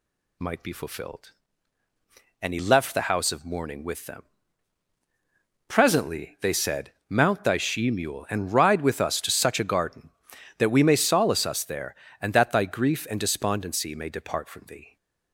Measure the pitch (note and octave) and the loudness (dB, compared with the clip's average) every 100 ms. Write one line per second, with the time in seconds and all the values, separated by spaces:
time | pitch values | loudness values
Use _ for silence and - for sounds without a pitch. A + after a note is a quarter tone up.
0 | _ _ _ _ F2+ E2+ - E2+ - - | _ _ _ _ -8 -8 -10 -10 -10 -10
1 | - - - _ _ _ _ _ _ _ | -12 -12 -20 _ _ _ _ _ _ _
2 | _ _ _ _ F#2 F2 F#2+ C3 - - | _ _ _ _ -4 -4 4 4 4 -6
3 | - F#2 - D#2 E2+ E2+ D#2+ C#2+ E2 - | -2 -2 -2 -6 -6 -6 -6 -8 -8 -8
4 | - - _ _ _ _ _ _ _ _ | -12 -18 _ _ _ _ _ _ _ _
5 | _ _ _ _ _ _ _ - C4+ D#3+ | _ _ _ _ _ _ _ 4 4 4
6 | D#2+ D#2+ D2 _ F#2+ F2+ - C#2+ - _ | -2 -8 -10 _ -2 -2 -2 -4 -8 _
7 | _ G#2 E3 G3+ - F2+ - - A#2+ G#2 | _ 2 2 2 0 0 -2 -2 -2 -2
8 | D#2+ C#2 D2 G#2 F#2+ A#2 F3 G3+ C#3 - | -6 -10 -6 -4 2 4 4 4 2 0
9 | E2 - - - C3 - G2+ F#2+ E2 - | -2 -2 -2 0 0 0 0 0 -2 -8
10 | - _ - - - _ A2+ C3 D3+ D3 | -20 _ -20 -20 -20 _ 4 6 6 4
11 | - E3+ G#3+ A2+ F2 C#2+ - D2 C2 - | 4 2 2 0 -2 -6 -6 -8 -10 -14
12 | - - G2+ A#2 A#2+ A2+ G2 A2+ C3 D#3 | -20 -8 2 4 4 2 0 0 0 0
13 | - G#2+ G2+ - G#2 G#2 F#2 - D#2+ D2+ | -4 -4 -2 0 0 -2 -2 -6 -6 -8
14 | D#2+ D#2 - E2 D2+ - - D2+ - _ | -8 -8 -6 -6 -6 -18 -18 -20 -20 _
15 | _ _ _ | _ _ _